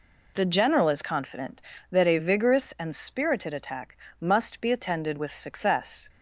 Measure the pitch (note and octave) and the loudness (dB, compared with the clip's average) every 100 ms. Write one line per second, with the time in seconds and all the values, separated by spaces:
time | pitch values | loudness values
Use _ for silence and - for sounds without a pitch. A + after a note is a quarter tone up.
0 | _ _ _ - F#3 F3 A#3+ D#4 D#3+ D3 | _ _ _ -2 2 4 4 4 4 2
1 | - D#3 C3 - C3+ - - - _ F#3 | -2 -4 -4 -10 -10 -12 -20 -20 _ 2
2 | F3 E3 D#3+ G#3 A#3+ C4+ - - E3 D#3 | 4 4 2 2 4 2 0 -8 -6 -4
3 | - - - G#3 D#3+ D3 - C3 - _ | -4 -4 -2 -2 -4 -8 -8 -10 -10 _
4 | - _ E3+ G#3 - - A#3 B3 - E3 | -20 _ 0 2 0 -4 -2 -2 -2 -4
5 | D#3 D3 D3 - - - G#3 C#3+ - - | -4 -4 -6 -6 -6 -2 0 0 -2 -8
6 | - _ | -10 _